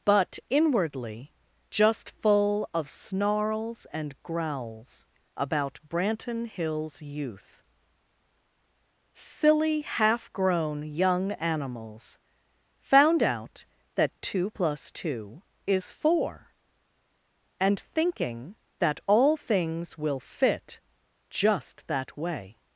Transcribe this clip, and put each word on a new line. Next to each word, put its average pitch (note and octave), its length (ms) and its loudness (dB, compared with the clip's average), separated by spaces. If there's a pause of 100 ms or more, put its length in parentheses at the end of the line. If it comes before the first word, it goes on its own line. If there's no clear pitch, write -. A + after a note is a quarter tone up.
but, G3+ 340 2 (100)
inwardly D3+ 840 0 (360)
just G#3+ 400 2
full G#3 640 2
of D3+ 160 -2
snarls G#3+ 1040 -2
and D3+ 200 -4 (100)
growls C#3 800 -6 (320)
about C#3+ 500 -2
Branton A3 600 -2
Hills' D#3 560 -4
Youth. C#3+ 580 -8 (1500)
"Silly D#4 680 2
half A3+ 520 0
grown E3 500 0
young F3+ 500 2
animals, B2 840 -6 (600)
found D4 420 6
out A#2+ 440 -4 (300)
that D#3 260 2
two F#3+ 280 -2
plus D3+ 420 -2
two A#2+ 520 -6 (240)
is F#3 240 0
four, D4 640 0 (1040)
and G3+ 200 2
thinking E3 760 -4 (240)
that D#3 260 0
all C4 320 4
things E3+ 600 -2
will D3 220 -2
fit, - 600 -2 (500)
just - 560 0
that C3+ 320 -4
way!" C#3 400 -6 (180)